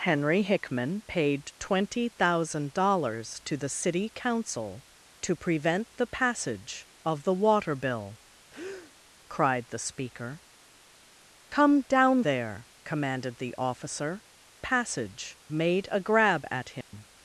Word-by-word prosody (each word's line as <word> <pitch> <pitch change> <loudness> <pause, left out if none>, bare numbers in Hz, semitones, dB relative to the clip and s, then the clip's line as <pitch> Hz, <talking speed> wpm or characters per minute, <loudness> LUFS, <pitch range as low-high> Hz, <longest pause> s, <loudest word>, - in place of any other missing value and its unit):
"Henry 160 +1 +3
Hickman 185 - -1
paid 145 -4 0
twenty 205 +5 0
thousand 165 -7 +1
dollars 155 - 0
to 155 - -4
the 140 -1 -5
city 180 - -1
council 135 - -4 0.4
to 180 - 0
prevent 165 +6 0
the 245 -1 0
passage 140 - -2 0.2
of 160 -2 -1
the 185 +6 +1
water 210 -5 +3
bill!" 115 -6 -5 1.1
cried 125 -3 +1
the 115 - -7
speaker. 130 +3 -7 1.1
"Come 290 -1 +6
down 260 0 +6
there!" 120 - -2 0.2
commanded 130 -5 -3
the 125 -3 -7
officer, 145 - -4 0.4
passage 135 - -2
made 170 +5 +1
a 205 - +2
grab 215 -3 +5
at 125 -1 -4
him. 105 -4 -14
155 Hz, 115 wpm, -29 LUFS, 130-200 Hz, 1.1 s, Come